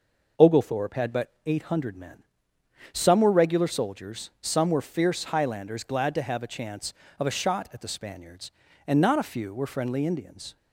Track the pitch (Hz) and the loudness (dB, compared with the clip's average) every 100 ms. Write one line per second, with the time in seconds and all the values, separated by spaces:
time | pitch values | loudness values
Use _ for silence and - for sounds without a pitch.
0 | _ _ _ - 160 156 - 110 104 131 | _ _ _ 6 8 8 2 -4 -4 -4
1 | 120 120 117 _ 156 156 - 165 127 92 | -2 -4 -6 _ -4 -4 -2 -4 -4 -10
2 | 87 - _ _ _ _ _ _ - - | -18 -20 _ _ _ _ _ _ -14 2
3 | - 190 214 180 165 170 170 - 104 98 | 4 6 6 6 4 2 0 -2 -4 -6
4 | 95 113 - _ - 156 170 156 - - | -12 -12 -16 _ -2 0 2 0 -2 0
5 | 175 170 - 160 139 107 98 113 - 135 | 0 0 -2 0 0 -4 -8 -10 -4 -2
6 | 139 151 131 120 120 - 113 104 - - | -2 -2 -4 -6 -6 -10 -10 -10 -12 -14
7 | - _ 143 - 190 190 - - - - | -20 _ -4 0 -2 -2 -6 -14 -10 -10
8 | 107 92 85 90 - _ _ _ - 143 | -10 -14 -18 -18 -18 _ _ _ 0 4
9 | 190 302 170 123 101 107 139 - 123 131 | 4 2 -2 -8 -8 -8 -6 -4 -4 -2
10 | 151 170 92 95 - - _ | -2 -4 -8 -18 -18 -20 _